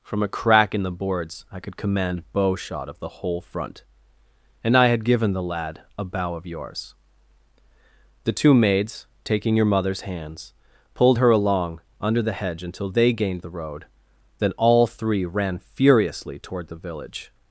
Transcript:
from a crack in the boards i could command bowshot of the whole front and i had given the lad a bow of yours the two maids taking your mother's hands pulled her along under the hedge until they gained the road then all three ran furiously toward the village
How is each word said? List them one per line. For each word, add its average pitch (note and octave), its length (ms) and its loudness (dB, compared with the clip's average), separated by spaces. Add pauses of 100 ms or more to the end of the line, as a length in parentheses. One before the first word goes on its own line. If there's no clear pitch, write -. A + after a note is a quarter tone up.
from G#2 200 -2
a G2+ 40 -2
crack A2 480 4
in G2+ 80 -2
the F#2 80 -2
boards F2+ 600 -6
i F#2 80 -12
could F#2+ 180 -14
command F#2 460 -2 (100)
bowshot F#2+ 560 -2
of - 100 -14
the - 220 -10
whole F2 200 -4
front - 420 -10 (800)
and A#2+ 140 2
i B2+ 100 6
had A#2 180 0
given A2+ 280 2
the F#2 100 -2
lad E2 380 -6 (160)
a G#2 60 -6
bow F2+ 320 -6
of E2 100 -12
yours D#2 500 -12 (1300)
the A2+ 80 0
two D3 200 6
maids G#2+ 540 2 (160)
taking A2 320 0
your A2 100 4
mother's F#2+ 360 0
hands E2 520 -10 (400)
pulled B2+ 260 4
her A#2+ 140 4
along G2 500 0 (200)
under A2 220 0
the G#2+ 100 -2
hedge F2 300 -6
until F#2 260 -6
they A#2 240 4
gained G2 300 -4
the F2+ 80 -12
road D#2+ 360 -10 (540)
then G2+ 140 0
all A#2+ 340 4
three G#2+ 380 -2
ran F2+ 340 -4
furiously G2+ 800 2
toward F2+ 300 -10
the E2 60 -10
village E2 580 -12 (180)